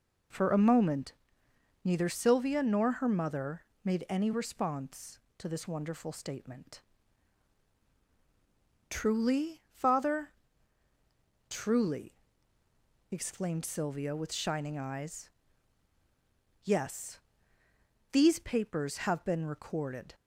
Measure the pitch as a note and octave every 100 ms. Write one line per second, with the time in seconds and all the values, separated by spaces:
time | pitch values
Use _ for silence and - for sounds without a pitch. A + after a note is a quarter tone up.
0 | _ _ _ - F#3+ G3+ G#3+ B3 F#3 C#3+
1 | C3 _ _ _ _ _ _ _ F#3 F3
2 | F3 - A#3+ B3+ C4 D4 C4 G#3 A#3 A#3+
3 | B3+ G3 D#3+ C#3+ C3+ E3 _ _ F#3+ F#3
4 | - F#3+ G#3+ A3+ A#3 - F#3 C#3+ C3+ -
5 | - - _ _ F3 D#3+ - D#3+ D3+ D#3+
6 | D#3+ - - C3+ - B2+ - - _ _
7 | _ _ _ _ _ _ _ _ _ _
8 | _ _ _ _ _ _ _ _ _ -
9 | A3 A3 A#3 C4+ D#4+ D#4+ _ - C4 C4
10 | C#4+ D4+ D4 _ _ _ _ _ _ _
11 | _ _ _ _ _ - G#3 A#3+ G3 C3+
12 | - _ _ _ _ _ _ _ _ _
13 | _ F3+ - - F3+ D#3+ - - D3 C#3
14 | C#3+ D3+ D#3+ - - D#3 D3 D3 C3+ C3+
15 | D3+ - - _ _ _ _ _ _ _
16 | _ _ _ _ _ _ - F#3+ C3+ -
17 | - - _ _ _ _ _ _ _ _
18 | _ C#4 D#4 D#4+ - A#3+ G#3 D#3+ C#3+ -
19 | - E3+ - E3+ D#3+ D3 - E3 C#3 B2+
20 | - -